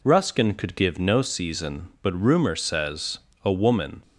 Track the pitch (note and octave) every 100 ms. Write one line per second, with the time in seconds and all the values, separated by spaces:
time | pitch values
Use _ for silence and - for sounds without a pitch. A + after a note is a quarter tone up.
0 | C3 F#3 F#3 - A2 G2+ G2 - F#2+ E2+
1 | F2+ A#2+ C3 - E2+ D#2+ D#2 D2 F2+ _
2 | G2 F2+ G#2+ E3+ B2+ D#2+ - D#2+ D2+ D2+
3 | - - _ _ G2+ F#2+ A2 A#2 D2 -
4 | _